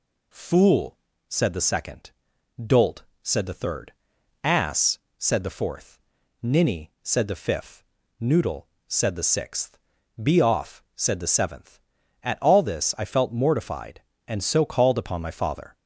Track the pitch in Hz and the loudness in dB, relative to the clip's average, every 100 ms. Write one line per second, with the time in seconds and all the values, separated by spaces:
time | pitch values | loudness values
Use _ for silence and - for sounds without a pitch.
0 | _ _ _ - - 175 196 127 67 _ | _ _ _ -20 2 6 6 4 0 _
1 | _ _ _ - 107 87 - 85 - - | _ _ _ -2 -2 0 -2 -2 -6 -18
2 | - _ _ _ _ - 113 127 104 - | -20 _ _ _ _ -14 4 6 6 0
3 | - _ - 117 95 - 92 71 58 _ | -20 _ -4 -2 -2 -4 -6 -6 -12 _
4 | _ _ _ _ 143 165 78 - - - | _ _ _ _ -2 0 0 -2 -2 -4
5 | _ _ - 113 92 - 95 69 - _ | _ _ -2 -2 -2 -4 -6 -6 -18 _
6 | _ _ _ _ 117 147 165 85 78 _ | _ _ _ _ 0 2 2 -2 -10 _
7 | - 123 101 92 - 85 - - _ _ | -4 -2 -2 -4 -4 -4 -6 -20 _ _
8 | _ _ 117 165 123 71 _ _ _ - | _ _ 0 2 0 -4 _ _ _ -2
9 | 107 87 80 - - - - _ _ _ | -2 -2 -2 -2 -4 -8 -10 _ _ _
10 | _ - 110 175 117 95 - - _ - | _ -4 2 4 4 2 -4 -16 _ -6
11 | - 92 87 - 90 65 - _ _ _ | -4 -2 -2 0 -2 -4 -20 _ _ _
12 | _ _ 123 - 147 196 135 80 - - | _ _ -8 0 4 4 4 -4 -4 -4
13 | 104 131 127 117 139 131 - 71 55 - | -2 -2 -2 0 0 0 -4 -10 -10 -18
14 | _ _ - 107 - 160 151 - 127 120 | _ _ -8 -6 0 0 0 4 4 2
15 | - 87 82 - 82 69 - _ | -4 -6 -6 -4 -4 -4 -12 _